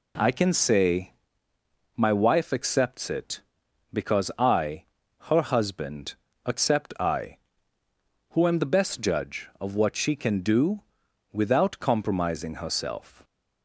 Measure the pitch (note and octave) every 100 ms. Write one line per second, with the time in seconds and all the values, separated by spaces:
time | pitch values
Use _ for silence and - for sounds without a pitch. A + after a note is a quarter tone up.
0 | _ - A2 - F3+ E3+ - G#2 F#2 F2+
1 | F2+ _ _ _ _ _ _ _ _ -
2 | A2 G#2 G#2+ D#3+ D#3+ B2+ - - B2+ -
3 | - C#2+ - - _ _ _ _ _ G#2+
4 | - G#2 F#2+ - B2 G2+ D2+ D#2 _ _
5 | _ _ - D#3+ C#3 B2 G#2 F#2 C#2+ D2
6 | C#2+ - _ _ - - - D3 - -
7 | F2+ D2 G#1+ - _ _ _ _ _ _
8 | _ _ _ E3+ E3+ E3+ C#3+ F#3 F#3+ -
9 | G#2 D#2 C#2+ - - _ G2 G2+ G#2+ -
10 | - D3+ A#2+ G2+ F#2+ A2 D#3+ G#3 _ _
11 | _ _ _ G#2 G#2 C3 G3 - - A2+
12 | G#2+ F#2+ E2+ D#2 D#2+ D#2 D#2+ - C#2 G#1+
13 | - - _ _ _ _